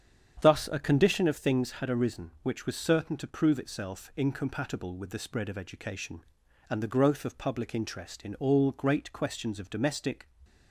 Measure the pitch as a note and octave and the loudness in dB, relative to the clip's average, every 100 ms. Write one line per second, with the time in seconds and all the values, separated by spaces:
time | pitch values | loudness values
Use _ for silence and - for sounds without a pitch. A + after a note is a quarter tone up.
0 | _ _ _ - D#3 D3+ - D3 - C#3+ | _ _ _ 6 6 6 0 -4 2 6
1 | F#3+ - F3 C#3+ C#3+ B2+ B2 - C3 B2 | 6 6 0 2 2 2 0 -4 -2 0
2 | A#2+ - E2 - C3+ A2+ - - - D#3+ | 0 -2 -14 -6 -6 -4 -6 -4 2 2
3 | - D3+ - - D#3 C3+ - - G2 F#2+ | 2 -8 -8 2 4 4 -2 -8 -8 -10
4 | - - C3+ C3+ C3+ - C3+ - F#2 F2+ | -12 -2 0 0 -6 -4 -6 -6 -6 -8
5 | G2 A2 - A#2 G#2+ G2 F2+ - - G2 | -8 -8 -6 -6 -4 -6 -10 -10 -10 -8
6 | - E2+ - _ _ _ _ A2+ A2 B2+ | -10 -12 -16 _ _ _ _ -4 0 4
7 | C#3 C#3+ B2+ - C#3 A#2 A2+ A#2 G#2+ - | 4 4 -6 -4 -4 -4 -4 -4 -4 -8
8 | E2+ - G2+ G2+ C3+ C#3 C#3 - C3+ D3+ | -12 -12 -10 -4 2 4 4 2 0 0
9 | - - C#3+ - A#2 G2 F#2 G#2+ C#3+ C#3 | -2 -6 -6 -4 -6 -6 -8 -2 -2 -2
10 | C#3 - - _ - _ _ | -6 -8 -14 _ -20 _ _